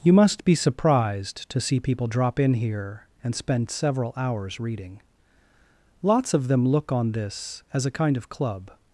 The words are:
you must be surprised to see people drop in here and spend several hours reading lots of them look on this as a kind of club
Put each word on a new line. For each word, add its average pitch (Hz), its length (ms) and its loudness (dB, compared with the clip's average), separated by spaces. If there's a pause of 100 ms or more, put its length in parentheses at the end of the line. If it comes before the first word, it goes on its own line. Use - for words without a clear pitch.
you 175 100 8
must 202 320 6
be 180 100 6
surprised 117 920 0
to - 120 -2
see 131 180 0
people 123 280 -2
drop 123 320 0
in 135 160 4
here 107 480 -6 (200)
and 120 120 -4
spend 120 340 -2
several 131 480 -2
hours 113 420 -4
reading 101 440 -8 (1000)
lots 220 320 2
of 135 140 2
them 127 180 4
look 147 240 2
on 120 220 0
this - 520 -8 (100)
as 131 120 -2
a 131 60 -2
kind 151 240 0
of 117 140 -8
club 101 420 -6 (220)